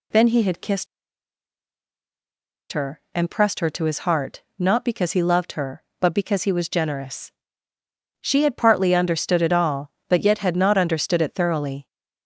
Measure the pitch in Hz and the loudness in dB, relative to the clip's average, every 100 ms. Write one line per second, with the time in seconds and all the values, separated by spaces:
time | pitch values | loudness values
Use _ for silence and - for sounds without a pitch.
0 | _ 220 240 233 202 170 - 196 - _ | _ 4 4 4 0 -2 -4 -6 -6 _
1 | _ _ _ _ _ _ _ _ _ _ | _ _ _ _ _ _ _ _ _ _
2 | _ _ _ _ _ _ _ 160 139 143 | _ _ _ _ _ _ _ -4 -4 -8
3 | _ 175 170 - 208 - 165 - 160 147 | _ -4 -4 0 0 0 -4 -2 -4 -2
4 | - 156 135 - _ - 180 226 240 - | 0 0 -2 -10 _ -4 0 0 -2 -2
5 | 175 185 175 175 - - 135 135 _ _ | -2 0 2 0 0 -6 -6 -8 _ _
6 | 180 170 - 196 202 175 170 175 156 139 | 0 0 -2 -2 0 -2 -2 -2 -2 -4
7 | 135 - - _ _ _ _ _ _ _ | -8 -14 -16 _ _ _ _ _ _ _
8 | _ _ - 277 294 - 226 - 185 180 | _ _ -2 2 2 2 2 4 2 2
9 | 180 165 - 175 165 175 165 139 147 _ | 2 -2 0 0 2 2 0 -2 -8 _
10 | _ 175 202 214 196 175 190 202 170 160 | _ 2 2 0 0 0 2 2 0 -2
11 | - 170 156 - 175 156 143 139 - _ | 0 0 0 -2 -2 -2 -4 -8 -12 _
12 | _ _ | _ _